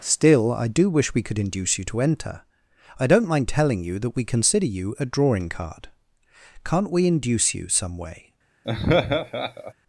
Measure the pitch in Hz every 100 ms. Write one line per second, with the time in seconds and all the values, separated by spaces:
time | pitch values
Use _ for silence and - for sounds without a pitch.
0 | - - 151 143 110 113 117 110 196 156
1 | - 127 - 107 98 95 92 - 92 110
2 | 143 151 - - _ _ _ _ - -
3 | 127 202 202 156 120 - 151 101 85 95
4 | 117 131 117 120 113 208 170 95 95 113
5 | 135 139 143 104 85 - 82 - - _
6 | _ _ _ _ - - - 165 196 175
7 | 180 165 120 113 - 95 87 - 90 87
8 | 82 82 _ _ _ _ - 113 - 165
9 | - 147 - 139 131 - - -